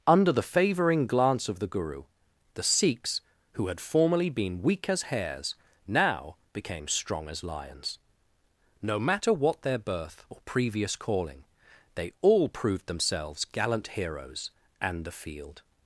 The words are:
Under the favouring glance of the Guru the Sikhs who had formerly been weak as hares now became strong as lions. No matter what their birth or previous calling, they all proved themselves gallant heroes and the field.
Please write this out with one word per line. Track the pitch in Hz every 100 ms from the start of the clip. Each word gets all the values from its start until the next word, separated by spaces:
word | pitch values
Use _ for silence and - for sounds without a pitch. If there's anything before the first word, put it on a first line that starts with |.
| -
Under | 175 185
the | 123
favouring | - 175 196 180 170 165 120
glance | 123 131 127 -
of | 90
the | 98
Guru | 98 80 69 - _ _ _ _
the | -
Sikhs | - - 185 120 - - _ _ _
who | - 92
had | 87
formerly | - 156 165 175 180
been | 123 95 90
weak | 110 196 -
as | 185
hares | - 123 85 67 - - _ _ -
now | 123 185 85 71 - _
became | - - 85 76
strong | - - 80 76
as | 78
lions. | 87 76 69 67 - - _ _ _ _ _ _ _ _
No | 104 107
matter | 131 202 -
what | 185 147 -
their | 135 127
birth | 107 90 80 - -
or | -
previous | - 127 123 107 101
calling, | - - 98 82 67 _ _ _ - _
they | - 87 _
all | 190 214 151
proved | - 113 95 -
themselves | 85 - 87 76 76
gallant | - - 110 113 -
heroes | - 85 73 64 64 - _ _ _
and | 95 85
the | 80
field. | - 82 73 71 - _ _